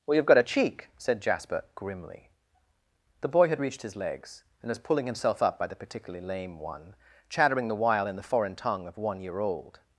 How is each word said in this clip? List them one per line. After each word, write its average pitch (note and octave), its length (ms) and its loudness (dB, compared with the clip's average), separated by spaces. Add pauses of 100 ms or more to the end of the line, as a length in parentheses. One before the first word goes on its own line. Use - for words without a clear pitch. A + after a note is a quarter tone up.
"Well, D3 80 2
you've D#3 100 4
got C#3+ 140 10
a A#2+ 40 4
cheek!" - 460 0 (100)
said A#2 220 0
Jasper, F2+ 460 -2 (100)
grimly. F#2+ 560 -10 (880)
The - 80 -4
boy E3+ 220 6
had D#3 100 -2
reached C#3 220 -4
his G#2 160 -10
legs, E2 480 -8 (160)
and A2+ 80 -8
was A#2 100 -4
pulling C#3+ 260 -6
himself A#2 360 -2
up A2 180 0
by F#2+ 80 -4
the F#2 80 -10
particularly F#2 500 -12
lame F#2 320 -8
one, D#2 380 -12 (320)
chattering C3+ 400 2
the A2 80 0
while G#2+ 320 2
in G2 80 -4
the G2+ 80 -10
foreign G#2 320 0
tongue F#2+ 320 -4
of E2+ 100 -14
one G#2 220 -4
year F#2 200 -8
old. F2+ 420 -4 (160)